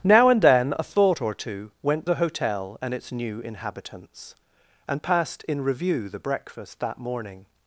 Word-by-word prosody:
Now 220 +6 +9
and 245 -3 +5
then 130 +2 +7
a - - 0
thought 190 -4 +3
or 110 -3 -2
two 105 0 -8
went 150 +3 0
the 175 0 +1
hotel 105 - -2
and 130 -1 -4
its 125 - -7
new 120 -3 -5
inhabitants, 115 -3 -11 0.5
and 140 +1 -3
passed 175 -3 0
in 145 -2 -2
review 135 - -1
the 100 - -9
breakfast - - -7
that - - -4
morning. 110 -6 -8
130 Hz, 170 wpm, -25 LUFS, 110-170 Hz, 0.5 s, Now